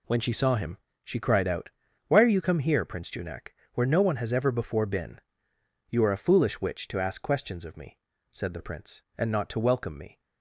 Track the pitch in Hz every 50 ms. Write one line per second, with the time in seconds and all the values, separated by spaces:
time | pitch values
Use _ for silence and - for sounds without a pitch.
0 | _ - 120 117 - 120 113 - 135 131 127 110 92 76 90 _ _ _ _ _
1 | _ - - 113 - - 113 98 92 92 87 85 - - _ _ _ _ _ _
2 | _ _ 147 202 240 240 208 190 - - 175 160 123 156 151 113 87 - - 90
3 | 87 - - 90 87 82 69 58 _ - _ _ _ _ _ - 123 131 151 180
4 | 202 190 151 107 120 107 120 127 127 139 123 117 113 - - 110 110 101 98 92
5 | 78 57 60 - _ _ _ _ _ _ _ _ _ _ _ _ _ _ - 117
6 | 110 104 98 95 - - 190 190 139 98 - - 98 87 - - - _ - 95
7 | 92 95 - - - - 143 139 - - 95 85 82 80 - 78 73 - _ _
8 | _ _ _ _ _ _ _ - 101 92 85 85 - - 82 - - - - -
9 | _ _ _ - 113 113 110 104 101 - - 120 110 120 127 120 - 92 76 71
10 | - - _ _ _ _ _ _